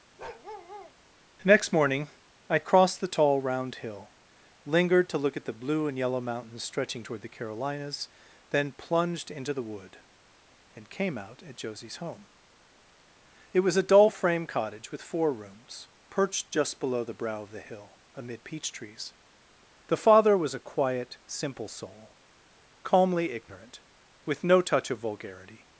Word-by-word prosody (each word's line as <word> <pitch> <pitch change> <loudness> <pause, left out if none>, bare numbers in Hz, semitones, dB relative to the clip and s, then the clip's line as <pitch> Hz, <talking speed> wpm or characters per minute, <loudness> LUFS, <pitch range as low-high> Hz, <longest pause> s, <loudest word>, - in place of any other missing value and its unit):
Next 210 +1 +7
morning 145 -2 +2 0.4
I 155 - +5
crossed 185 +2 +5
the 190 - -2
tall 145 -5 +3
round 130 -1 -4
hill, 105 -3 -12 0.6
lingered 180 +3 +4
to 155 - -2
look 145 -1 -2
at - - -22
the - - -6
blue 150 +6 -2
and 140 -3 -4
yellow 130 0 -1
mountains 120 -1 -8
stretching 130 -3 -5
toward 110 -1 -10
the 115 - -13
Carolinas, 135 +5 -7 0.4
then 145 -2 0
plunged 170 -1 -2
into 145 0 -6
the 130 - -5
wood, 105 -4 -14 0.8
and 105 -2 -20
came 195 -1 -4
out 100 - -14
at - - -17
Josie's 110 +1 -10
home. 150 -12 -12 1.3
It 185 - +4
was 185 -1 +1
a 190 - +5
dull 200 +3 +9
frame 175 -5 -1
cottage 110 -5 -6
with - - -11
four 165 -3 -1
rooms, 105 +1 -15 0.2
perched 195 0 -1
just 150 -3 -1
below 125 -2 -2
the - - -9
brow 110 -2 -7
of 105 0 -16
the - - -12
hill, 105 -3 -17 0.2
amid 120 -4 -12
peach 155 -1 -7
trees. - - -12 0.8
The - - +1
father 215 -2 +8
was 145 -6 -2
a 135 - -7
quiet, 130 -4 -3
simple - - -7
soul, - - -15 0.7
calmly 185 -3 +3
ignorant, 115 - -14 0.4
with 145 -2 -4
no 180 +1 +6
touch 140 -7 0
of - - -4
vulgarity. 105 -1 -11
140 Hz, 155 wpm, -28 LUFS, 115-170 Hz, 1.3 s, dull